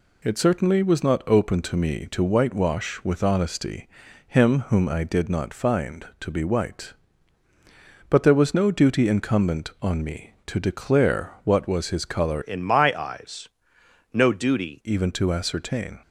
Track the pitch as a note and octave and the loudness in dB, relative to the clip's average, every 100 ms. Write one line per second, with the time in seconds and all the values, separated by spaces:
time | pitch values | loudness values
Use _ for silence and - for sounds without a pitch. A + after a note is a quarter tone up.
0 | _ _ B2 G#2+ E3+ F3+ F#3 F#3+ F#3+ E3 | _ _ -6 0 0 2 2 2 2 2
1 | C3+ B2+ - A2 G2+ F2+ - F2 E2 B1 | 2 0 4 4 4 -2 -2 -2 -2 -2
2 | - - F#2 A2 C3+ G2 F2+ D#2+ - - | -6 -2 0 2 0 0 -2 -2 -8 -8
3 | F#2 F2 G2 F#2+ E2+ - - G#1 - - | -6 0 0 0 -2 -6 -10 -10 -16 -20
4 | - - _ C3 A#2 C#3 - G2+ F2+ E2 | -20 -20 _ 4 4 2 2 0 2 -2
5 | E2 F2+ F2 E2+ C2 - A#2+ G#2+ C2 E2 | 0 -2 0 -4 -4 -4 -2 0 -4 -10
6 | - _ - E2 D#2+ A#2 F2+ - - - | -18 _ -8 -4 -2 -2 -4 -10 -20 -20
7 | _ _ _ _ _ _ _ - - - | _ _ _ _ _ _ _ -20 -20 -20
8 | - C#3+ D3 C#3+ C#3+ E3+ G3+ F3 C#3 C3 | 2 4 6 6 4 2 0 4 4 4
9 | A2 G#2 - G#2+ F#2 D#2+ D#2+ _ G2 E2+ | 2 0 0 0 2 -2 -8 _ -4 -2
10 | D#2 D2+ - _ - G2+ F#2+ - - C#3 | -4 -10 -16 _ -8 -4 -4 -6 0 2
11 | G#2+ G#1+ E2+ - - G2 - F2+ - F2 | 4 0 -6 -8 0 0 0 -4 -2 -6
12 | - - E2 D2+ - F#2 F#2 B2+ D3 E2 | -4 -2 -2 -2 -6 -8 0 2 2 0
13 | C#2+ B1 - - - _ _ _ _ _ | -10 -12 -16 -18 -18 _ _ _ _ _
14 | _ A2 B2+ G#2 B2 B2+ E2+ - - G2+ | _ 2 2 2 -2 -2 -4 -10 -4 -2
15 | F#2 - F#2 E2+ - E2+ - B2 G2 - | -2 0 -2 -2 -4 -8 -6 -8 -8 -14
16 | _ | _